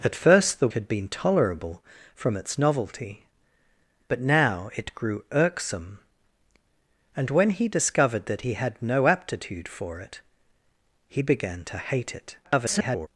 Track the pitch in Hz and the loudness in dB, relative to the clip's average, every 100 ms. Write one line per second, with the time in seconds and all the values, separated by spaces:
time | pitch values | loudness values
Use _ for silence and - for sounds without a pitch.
0 | 117 - 160 190 - - 123 113 104 107 | -2 2 8 8 6 0 0 0 -4 -4
1 | 98 - 180 190 107 82 85 85 _ - | -4 -2 2 4 2 0 -8 -10 _ -20
2 | - _ 131 101 - - 147 139 98 - | -20 _ -2 -2 -6 0 2 2 -4 -10
3 | 107 101 _ _ _ _ _ _ _ _ | -14 -14 _ _ _ _ _ _ _ _
4 | _ - 131 156 135 90 98 - - - | _ -2 2 4 4 0 -8 -10 -10 -6
5 | 113 104 - 143 170 175 - 90 87 101 | -4 -4 -2 0 0 0 -8 -8 -10 -18
6 | _ _ _ _ _ _ _ _ _ _ | _ _ _ _ _ _ _ _ _ _
7 | _ - 131 147 214 190 226 175 - - | _ -6 0 4 2 2 0 0 0 4
8 | 135 113 - 104 123 107 127 - 117 135 | 2 2 -4 -4 -4 -2 -4 -4 -2 2
9 | 135 180 - - - 90 82 - 87 82 | 4 2 -2 -10 -8 -10 -12 -10 -10 -10
10 | 95 - _ _ _ _ _ _ _ _ | -12 -18 _ _ _ _ _ _ _ _
11 | _ - 143 131 98 87 82 98 - 135 | _ -4 0 0 0 -6 -10 -10 -4 -4
12 | - - - - _ 139 120 - 165 95 | -4 -12 -16 -20 _ 0 2 0 0 -4
13 | 78 | -4